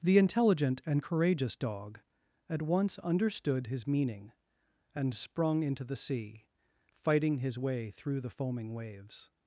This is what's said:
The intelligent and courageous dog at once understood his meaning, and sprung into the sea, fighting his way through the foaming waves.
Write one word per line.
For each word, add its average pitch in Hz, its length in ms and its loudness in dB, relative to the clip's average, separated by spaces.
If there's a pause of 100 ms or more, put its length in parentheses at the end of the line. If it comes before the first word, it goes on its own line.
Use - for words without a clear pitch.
The 185 140 6
intelligent 185 680 4
and 143 180 2
courageous 160 560 0
dog 104 420 -6 (500)
at 156 140 -4
once 185 380 0
understood 170 640 0
his 117 200 -6
meaning, 120 460 -2 (640)
and 135 200 0
sprung 160 480 0
into 139 220 -2
the 131 120 -6
sea, 110 500 -6 (480)
fighting 151 440 2
his 123 200 -2
way 123 320 -2
through 139 300 -4
the 123 100 -6
foaming 120 440 -4
waves. 107 560 -12 (160)